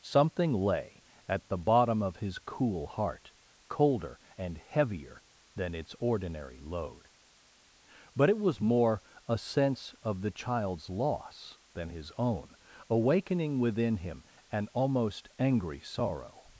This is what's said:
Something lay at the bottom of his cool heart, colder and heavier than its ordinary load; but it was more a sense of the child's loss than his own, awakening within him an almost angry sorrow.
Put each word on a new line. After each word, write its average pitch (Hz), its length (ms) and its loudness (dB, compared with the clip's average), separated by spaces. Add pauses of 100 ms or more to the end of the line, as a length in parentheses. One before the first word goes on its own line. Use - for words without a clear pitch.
Something 160 500 4
lay 95 520 0 (240)
at 95 220 -2
the 92 100 -2
bottom 110 420 4
of 95 160 -2
his 98 220 -6
cool 95 480 -2
heart, - 440 -4 (380)
colder 127 500 0 (180)
and 90 200 -6
heavier 104 680 -4 (320)
than 87 200 -4
its 82 240 -10
ordinary 85 600 -4
load; 78 500 -8 (1040)
but 143 140 6
it 214 100 4
was 196 220 0
more 113 420 4 (240)
a 117 100 2
sense - 640 0
of 101 200 -2
the 104 100 -2
child's 101 580 -4
loss 101 680 -4 (140)
than 85 160 -8
his 80 300 -12
own, 117 380 -2 (340)
awakening 147 680 2
within 117 380 2
him 82 300 -8 (260)
an 104 220 -2
almost 127 560 0 (100)
angry 95 400 2
sorrow. - 800 -6